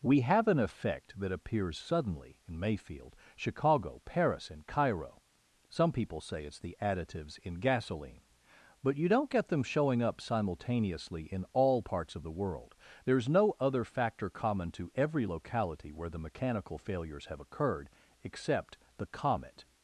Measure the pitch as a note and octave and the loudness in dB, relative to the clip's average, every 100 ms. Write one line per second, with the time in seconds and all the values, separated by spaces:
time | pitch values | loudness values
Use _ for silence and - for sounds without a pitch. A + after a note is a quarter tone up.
0 | A#2 C#3 B2 G#3 A3 D#3+ G2+ - A2 C#2+ | 6 6 6 4 6 4 2 0 -2 -2
1 | - F#2+ F#2+ F#2 - A2+ F#2 D#2 - E3+ | -8 -6 -4 -4 -2 0 0 -4 -2 0
2 | A#2+ D2+ C2 - - E2 G2+ G#2 - C#2+ | 0 -4 -8 -20 -12 -2 0 -2 -4 -14
3 | B1+ - - - A#2 - D3+ D3 - - | -14 -20 -20 -6 -6 2 4 4 2 -10
4 | - E3+ D#3+ F2+ - F2 - - C#3+ F#2 | -4 2 2 0 -8 -14 -4 0 2 0
5 | C2+ - _ _ _ _ _ - E3 - | -6 -14 _ _ _ _ _ 2 2 2
6 | G#2 D#2 - D#2+ D2 - F2 - G#2 F#2 | -2 -6 -6 -8 -8 -10 -12 -2 0 2
7 | D#2+ - D2+ - F#2+ E2+ B2+ B2 - D#2+ | -2 -8 -10 -10 -8 -2 2 0 -2 -8
8 | C#2 B1 _ _ _ - - - C3+ C#3+ | -8 -16 _ _ _ -20 -20 -2 0 2
9 | F3 A#3 D4 A#3+ - D#3+ B2 D3+ C#3+ B2 | 4 4 4 0 2 0 2 4 4 4
10 | A#2 - - A2+ G2+ F2 - B2 G2+ E2 | 2 0 -2 0 2 -2 -2 0 0 -2
11 | - E2+ D#2 F#2+ F2+ B2+ C3+ B2+ - F2+ | -6 -8 -6 -6 -2 4 4 4 0 -4
12 | E2 - D#2 E2 G2 D#2 - - - - | -4 -8 -8 -4 -2 -4 -10 -20 -20 -6
13 | - C3 A#2 F3 G#3+ - C3+ C3+ A2 - | 2 2 4 4 4 2 0 2 -2 -2
14 | A#2 - F#2+ - A2+ G2+ E2+ - F2 - | -2 -2 -8 -2 0 0 -2 -6 -6 -2
15 | D3+ D#3 G#2 E2 - A#2+ F#2+ D#2 D2+ D#2 | 0 0 -2 -4 -4 -2 -2 -4 -10 -8
16 | E2+ E2 D#2+ - C3 A2+ - D#2 - F#2 | -6 -6 -8 -4 -2 -2 -4 -10 -4 -4
17 | E2 D2 - D2+ D2 - C#3+ E2 C#2 _ | -4 -8 -10 -12 -12 -2 0 0 -8 _
18 | _ _ - - - B2 - - _ - | _ _ -12 -8 -2 -2 -2 -20 _ -10
19 | - - C#3+ G#2 - - - _ | -8 -2 0 0 -4 -18 -20 _